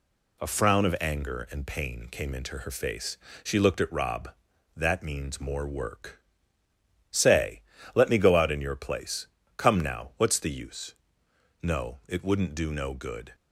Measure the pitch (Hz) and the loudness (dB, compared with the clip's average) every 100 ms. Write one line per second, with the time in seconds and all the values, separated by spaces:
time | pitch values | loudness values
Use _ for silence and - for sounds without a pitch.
0 | _ _ _ _ - - 107 101 101 82 | _ _ _ _ -6 2 4 6 4 0
1 | 80 76 67 62 60 71 65 - 69 60 | -2 -2 -4 -8 -8 -8 -6 -6 -8 -8
2 | 58 - 69 65 64 71 - - 65 55 | -12 -8 -8 -6 -8 -10 -10 -6 -6 -6
3 | - - - - - 107 98 - 85 80 | -10 -10 -16 -14 -2 4 4 4 -2 0
4 | 64 55 - _ _ _ _ - 80 92 | -2 -4 -10 _ _ _ _ -4 -2 0
5 | 78 71 69 - 69 71 73 69 57 - | -2 -6 -6 -6 -6 -4 -4 -4 -6 -8
6 | - - _ _ _ _ _ _ _ _ | -18 -20 _ _ _ _ _ _ _ _
7 | _ - 135 85 52 - _ - - - | _ 4 6 6 4 -10 _ -20 -2 2
8 | 127 113 95 87 80 73 69 69 - 65 | 4 6 8 8 4 0 -4 -6 -6 -8
9 | - - - _ _ - 123 101 73 58 | -6 -10 -10 _ _ 2 4 4 0 -4
10 | 65 _ 110 - 85 67 58 - - _ | -12 _ 0 2 -2 -6 -12 -12 -14 _
11 | _ _ _ _ _ _ 85 76 58 - | _ _ _ _ _ _ -2 -2 -2 -10
12 | - 87 95 101 90 73 80 73 69 65 | -8 -4 0 2 2 -2 -4 -2 -4 -6
13 | 64 57 60 - _ | -8 -10 -12 -20 _